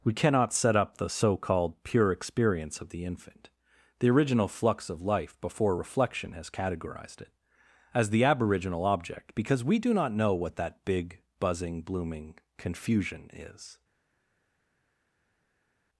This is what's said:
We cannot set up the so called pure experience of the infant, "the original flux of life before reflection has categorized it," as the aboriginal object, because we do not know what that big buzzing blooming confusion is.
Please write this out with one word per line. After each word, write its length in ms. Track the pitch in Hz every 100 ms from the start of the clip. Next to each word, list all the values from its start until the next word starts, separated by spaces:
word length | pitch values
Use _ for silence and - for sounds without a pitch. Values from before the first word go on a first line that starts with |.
We 100 | 117
cannot 400 | 110 160 135 117
set 220 | - 120
up 220 | 107 98 -
the 120 | 90
so 280 | - 110 95
called 440 | - 92 85 -
pure 280 | - 120 101
experience 720 | 87 - - 113 87 78 -
of 80 | 101
the 160 | 85
infant, 460 | 90 87 - - - _ _ _ _ _
"the 100 | 123
original 380 | 127 147 120 98
flux 420 | - 113 104 -
of 140 | 82
life 360 | 92 101 76 -
before 360 | 87 - 104 90
reflection 600 | - - 123 - 92
has 180 | 85 80
categorized 680 | - 95 82 82 - - -
it," 140 | - _ _ _ _ _ _
as 160 | 123 107
the 120 | 110
aboriginal 640 | 131 139 110 95 95 85
object, 480 | 95 98 - - -
because 320 | - 110 135
we 140 | 120 220
do 160 | 240
not 180 | 208 139
know 220 | 104 110
what 200 | 90 85 -
that 280 | 85 -
big 380 | - 92 87 - _ _
buzzing 420 | 95 87 87 82
blooming 560 | 80 92 82 78 78 - _ -
confusion 720 | 95 87 - 110 90 78 -
is. 460 | - - - - - _ _ _ _ _ _ _ _ _ _ _ _ _ _ _ _ _ _ _ _ _